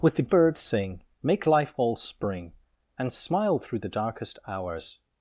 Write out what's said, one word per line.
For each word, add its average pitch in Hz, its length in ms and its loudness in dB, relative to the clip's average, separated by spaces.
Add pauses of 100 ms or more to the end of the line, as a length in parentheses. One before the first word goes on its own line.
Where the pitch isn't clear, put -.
With 160 140 4
the 151 80 2
birds 165 360 4
sing, 98 440 0 (200)
Make 185 220 0
life 151 320 2
all 117 200 0
Spring, 90 560 -4 (440)
And 127 160 -4
smile 185 460 0
through 110 220 -6
the 101 80 -8
darkest 110 580 -6
hours. 90 540 -8 (200)